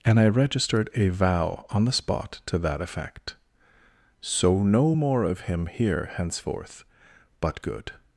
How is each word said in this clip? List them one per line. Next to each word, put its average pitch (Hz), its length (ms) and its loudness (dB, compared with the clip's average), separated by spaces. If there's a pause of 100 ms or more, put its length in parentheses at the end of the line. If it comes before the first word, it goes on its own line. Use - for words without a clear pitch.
and 113 160 6
I 113 80 6
registered 117 680 0
a 101 140 4
vow 87 600 0
on 104 160 2
the 123 60 0
spot - 560 -4
to - 120 -2
that 76 220 -2
effect: - 540 -10 (840)
so 95 440 2
no 123 320 4
more 139 300 0
of 90 180 -2
him 85 240 -4
here, 87 400 -2
henceforth, - 760 -8 (560)
but 80 220 -2
good! - 300 -8 (240)